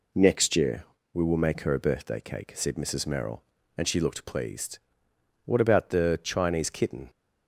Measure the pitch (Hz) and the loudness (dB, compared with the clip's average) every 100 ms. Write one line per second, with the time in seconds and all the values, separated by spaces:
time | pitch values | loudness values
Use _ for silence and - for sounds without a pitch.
0 | _ 90 95 - - 87 69 57 - _ | _ 6 6 6 0 2 0 -2 -12 _
1 | _ 85 82 82 80 76 78 69 76 69 | _ -2 0 2 2 0 -2 0 0 -2
2 | - 57 - - - - - 69 71 69 | -6 -10 -8 -12 -12 -6 -6 -4 -6 -6
3 | 78 71 55 55 _ _ _ - 85 90 | -4 -4 -6 -10 _ _ _ -6 -2 0
4 | 80 - - - 57 53 - - _ _ | -2 -4 -8 -6 -6 -8 -12 -14 _ _
5 | _ _ _ _ - 120 113 101 - 90 | _ _ _ _ -2 2 6 4 4 2
6 | 85 82 - 98 87 85 78 - 113 - | 2 0 -2 0 0 0 -2 -2 -4 -4
7 | 67 _ _ _ | -14 _ _ _